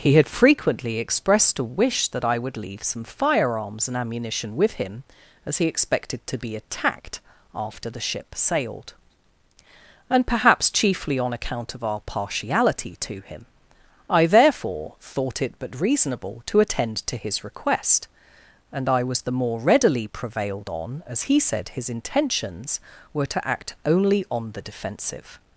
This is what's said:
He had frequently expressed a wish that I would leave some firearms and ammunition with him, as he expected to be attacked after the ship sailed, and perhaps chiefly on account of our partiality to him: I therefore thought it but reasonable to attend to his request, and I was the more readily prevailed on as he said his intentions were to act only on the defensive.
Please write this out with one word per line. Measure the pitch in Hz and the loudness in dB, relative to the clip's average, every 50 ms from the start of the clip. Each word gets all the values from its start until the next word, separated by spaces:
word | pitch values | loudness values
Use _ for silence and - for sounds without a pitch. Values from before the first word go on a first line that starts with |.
He | - 151 135 | 6 8 8
had | 160 147 | 8 6
frequently | - - - 240 277 302 - - 165 123 - 127 117 113 | 4 4 6 8 8 8 6 2 0 0 0 -4 -4 -4
expressed | 110 113 - - - _ - 196 214 - - - - | -4 -4 -4 -4 -2 _ 4 4 4 4 2 0 -2
a | 127 | -4
wish | 113 127 160 233 269 - - - | -4 0 0 0 2 2 -2 -2
that | - - 127 120 | -2 -2 -2 0
I | 117 120 120 | 0 0 0
would | 120 131 - | -2 -6 -6
leave | 113 104 95 98 104 | -8 -8 -8 -8 -6
some | - - - 117 113 | -6 -6 -6 -6 -10
firearms | - - - 269 294 302 233 151 123 117 110 107 101 104 - - | -12 -6 -2 0 2 2 2 2 2 0 -2 -4 -6 -6 -6 -4
and | 131 123 | -4 -2
ammunition | 123 123 113 117 120 120 113 - - - 107 107 | -4 -4 -4 -4 -6 -6 -4 -6 -6 -6 -6 0
with | 127 196 220 - | 0 0 0 2
him, | - - 95 98 120 - - - _ - - _ _ _ | -4 -6 -6 -6 -12 -16 -18 -20 _ -20 -20 _ _ _
as | - 147 | -6 -2
he | - 175 | 0 0
expected | 160 - - - - - - - - - 120 _ | 0 0 -2 -2 0 -2 -2 -2 -6 -10 -10 _
to | - - 117 | -8 -8 -6
be | - 113 107 | -6 -6 -8
attacked | 107 _ _ - - - 277 - - - - - - _ _ - _ _ _ - | -8 _ _ -10 -2 -2 -2 -2 -2 -12 -14 -14 -14 _ _ -20 _ _ _ -8
after | - 107 110 - - - | -6 -6 -6 -8 -10 -10
the | 117 120 120 | -10 -8 -6
ship | - - - - - _ - | -6 -6 -6 -6 -8 _ -8
sailed, | - - - 175 156 127 110 104 101 - - - _ _ _ _ _ _ _ _ _ _ _ _ _ _ _ - - - - - _ _ _ | -6 -4 -2 -2 -2 -2 -4 -8 -12 -14 -18 -20 _ _ _ _ _ _ _ _ _ _ _ _ _ _ _ -20 -20 -20 -20 -20 _ _ _
and | 262 254 247 | 2 2 4
perhaps | - 240 220 226 247 175 - - - | 2 0 4 6 4 4 4 0 -2
chiefly | - - - 202 185 - - - 139 127 | 0 2 2 2 2 0 -2 -2 -2 -2
on | 123 123 120 | 0 -2 -4
account | 117 - - 131 120 117 - - | -4 -4 -4 -4 -4 -6 -8 -8
of | 123 120 | -6 -4
our | 110 107 104 | -4 -4 -4
partiality | _ - - 110 101 98 - - - 107 143 208 247 202 - - - 101 87 | _ -6 -4 -4 -4 -4 -6 -6 -4 -2 0 2 2 2 2 0 -8 -10 -8
to | _ - - 107 95 | _ -8 -8 -8 -10
him: | - - - - 113 _ _ _ _ _ _ _ _ _ _ _ _ - | -10 -12 -14 -14 -14 _ _ _ _ _ _ _ _ _ _ _ _ 2
I | 208 170 165 | 4 4 6
therefore | 165 190 220 269 311 - - - 104 90 76 78 - - _ | 8 8 10 8 8 6 2 -6 -6 -4 -4 -8 -8 -12 _
thought | - - - 139 131 131 - - | -20 -6 -4 -2 -2 -2 -2 -2
it | 135 120 - _ | -4 -4 -4 _
but | 131 92 110 127 | -12 -10 -4 -2
reasonable | 165 233 285 285 - 139 127 - - 95 107 117 - | 0 2 2 2 0 -2 -4 -4 -6 -10 -10 -10 -10
to | - - - | 2 4 4
attend | - - - - 120 113 110 - - | 4 4 2 0 0 -2 -2 -6 -6
to | - - | -6 -8
his | 113 - 107 95 - - | -6 -4 -6 -6 -6 -8
request, | 104 _ - - 277 269 - - - - - - _ _ _ _ _ _ - - - _ _ _ _ | -10 _ -4 0 0 0 0 2 0 0 0 0 _ _ _ _ _ _ -20 -20 -20 _ _ _ _
and | - 139 131 | -6 -2 2
I | 135 131 127 123 | 2 2 2 2
was | 127 127 - - | 0 -2 -4 -2
the | 127 127 | -2 0
more | 127 127 120 113 113 | 0 0 0 0 0
readily | 117 156 175 185 175 160 139 120 110 | 2 4 4 6 6 4 4 2 -2
prevailed | - - - - 113 - 113 104 101 98 101 101 - | -6 -8 -8 -8 -6 -4 -4 -2 -2 -4 -6 -6 -6
on | 87 82 80 107 127 156 - - | -6 -6 -6 -6 -8 -10 -10 -8
as | 123 - | -8 -8
he | - - 277 294 | 0 2 2 2
said | - - - 101 - - | 2 2 -2 -4 -4 -6
his | - - 120 - | -8 -8 -6 -6
intentions | 117 117 - - - 277 311 254 - - - 98 87 85 120 147 - - - - - - - _ | -6 -6 -8 0 0 0 0 2 -2 -4 -4 -6 -8 -10 -8 -8 -8 -8 -10 -18 -20 -20 -20 _
were | - 151 139 | -4 -4 -2
to | - - - - 135 | -2 -2 -4 -2 -2
act | 123 - - - - _ _ | -4 -4 -6 -14 -16 _ _
only | 151 165 185 196 196 202 202 185 _ | 2 4 4 4 4 2 2 0 _
on | 123 117 113 110 | -4 -4 -4 -6
the | 107 104 | -8 -10
defensive. | - 110 - - - 98 104 - - - - - - - - - _ _ _ | -12 -12 -12 -8 -8 -8 -8 -6 -8 -8 -8 -10 -14 -18 -20 -20 _ _ _